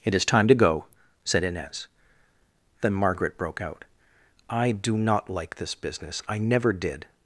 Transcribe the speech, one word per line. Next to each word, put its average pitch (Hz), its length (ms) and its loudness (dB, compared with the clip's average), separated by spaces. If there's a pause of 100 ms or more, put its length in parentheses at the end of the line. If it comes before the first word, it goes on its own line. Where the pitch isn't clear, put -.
"It 98 120 0
is 92 100 2
time 110 220 4
to 131 80 10
go," 82 300 4 (380)
said 85 200 0
Inez. 87 440 -8 (920)
Then 104 120 0
Margaret 92 440 0
broke 82 240 -6
out: 80 240 -10 (640)
"I 120 220 0
do 110 260 -2
not 110 320 0
like 87 260 -6
this - 200 -8
business; 78 520 -10
I 107 100 -4
never 117 360 2
did. 85 320 -6 (200)